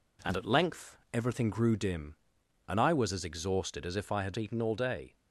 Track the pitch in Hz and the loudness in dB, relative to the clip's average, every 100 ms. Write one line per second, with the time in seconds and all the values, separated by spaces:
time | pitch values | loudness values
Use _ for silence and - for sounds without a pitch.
0 | _ _ - 95 92 131 175 - - - | _ _ -2 -2 4 4 4 -2 -16 -20
1 | _ 120 120 117 113 98 117 107 101 85 | _ -2 0 0 0 4 2 4 0 -2
2 | 73 - _ _ _ _ - 98 139 160 | -6 -14 _ _ _ _ -2 2 4 4
3 | 107 95 85 78 90 95 90 - 82 92 | 2 -2 -6 -4 0 0 -2 -6 -4 -4
4 | - 104 98 95 107 117 113 104 127 95 | -2 -2 -2 -4 -4 -2 -2 0 -2 -4
5 | 65 _ _ | -10 _ _